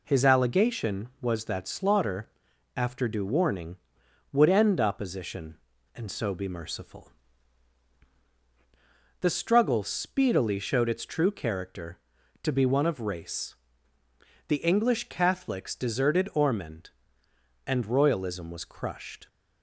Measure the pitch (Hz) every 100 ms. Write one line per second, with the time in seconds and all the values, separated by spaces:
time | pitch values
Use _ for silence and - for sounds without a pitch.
0 | - 135 135 131 127 175 233 233 110 98
1 | 117 _ 123 113 - 95 - - 190 208
2 | 120 95 110 _ _ _ _ - 123 -
3 | 120 107 98 139 170 95 82 90 _ _
4 | _ _ _ 135 151 190 220 165 107 -
5 | 98 95 87 92 80 78 _ _ _ -
6 | 110 - 107 90 98 87 82 - 87 -
7 | - _ _ _ _ _ _ _ _ _
8 | _ _ _ _ _ _ _ _ _ _
9 | _ _ 180 - - 233 180 117 98 -
10 | - - 269 175 113 98 - 131 117 113
11 | - - 180 202 123 95 92 - 85 90
12 | _ _ _ _ - 135 131 135 160 139
13 | 107 87 82 - - _ _ _ _ _
14 | _ _ _ _ _ 147 170 196 233 240
15 | - - 180 185 - 95 - - 123 113
16 | 139 165 185 147 147 110 80 80 - _
17 | _ _ _ _ _ _ - 131 104 131
18 | 147 101 92 90 82 85 - - 110 -
19 | - - - _ _ _